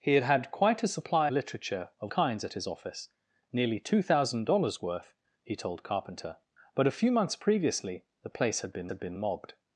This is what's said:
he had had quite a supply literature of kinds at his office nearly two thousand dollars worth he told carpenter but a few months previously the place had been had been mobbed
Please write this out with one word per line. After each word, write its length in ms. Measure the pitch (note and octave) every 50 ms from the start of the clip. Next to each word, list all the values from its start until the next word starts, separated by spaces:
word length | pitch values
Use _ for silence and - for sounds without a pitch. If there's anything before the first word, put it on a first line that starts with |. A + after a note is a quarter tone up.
| _
he 120 | D3+ C#3+
had 80 | C#3+ A#2+
had 260 | B2+ C#3+ C3 B2 -
quite 320 | - - G3 G#3+ A#3+ A3+
a 60 | -
supply 420 | G3 - E3 - - F3 D#3+ D3+ D3
literature 580 | C3+ C#3 - - - - - - G2+ F#2 F2 - _ _
of 140 | A2
kinds 380 | G#2 - - E3+ C3+ A2+ G#2 -
at 100 | - -
his 140 | G2+ F2+ F#2+
office 400 | E2+ - - F#2 - - - _ _ _ _ _ _ _ _ _
nearly 280 | - B2 B2 A#2 A2+ G#2
two 200 | _ - G#3 A3
thousand 440 | F#3 - E3+ D3 C#3 B2 B2+ A#2 A2
dollars 360 | A#2 F#3 G#3 E3 A2+ - -
worth 320 | - F2 F2 E2+ - - _ _ _ _ _ _
he 140 | _ - G#2+
told 260 | - - F#2 F2 E2+
carpenter 540 | _ - G#2 F#2+ - - F2+ - - E2 - _ _ _ _ _ - _ _
but 100 | - C3+
a 60 | C#3
few 180 | - - A3 B3
months 240 | B3 A#3 G3 D#3+ -
previously 680 | - - G#3 G#3+ G#3 E3+ A#2+ - - - G2 F#2 F2+ _ _ _ _
the 80 | _ A2
place 300 | _ - C3+ A2+ G2+ -
had 120 | - F#2
been 200 | - F#2+ F2
had 120 | F2+ G2+ -
been 200 | - F2+ F2+
mobbed 340 | G2 G#2 G#2 F2+ D#2+ - - - _ _ _ _